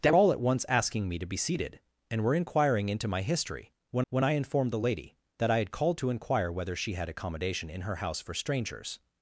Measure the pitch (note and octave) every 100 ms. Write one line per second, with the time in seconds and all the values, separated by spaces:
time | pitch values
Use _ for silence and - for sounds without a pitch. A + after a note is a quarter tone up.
0 | D3+ E3 G3+ B2+ B2 B2+ - B2 - A2+
1 | F#2+ F2 F2 F#2 - E3 C#2 - _ _
2 | _ A2+ A2 D#3+ F3 D3+ D3 A2 G2+ G#2
3 | G#2+ F#2+ F#2+ E3 - D2 A2 _ _ B2
4 | B2+ B2+ C#3 D3+ C3+ C#3+ B2+ A2+ A#2+ F#2
5 | - _ _ - A2+ A2+ G#2 - D#3 E3+
6 | B2+ A#2 - B2+ F2 F2 F2+ F2 - F2+
7 | E2 - F2+ D#2+ F#2 F2+ D#2+ F2+ F2+ F#2
8 | F2+ D#2 - E2+ - C3+ A2 A#1 - -
9 | _ _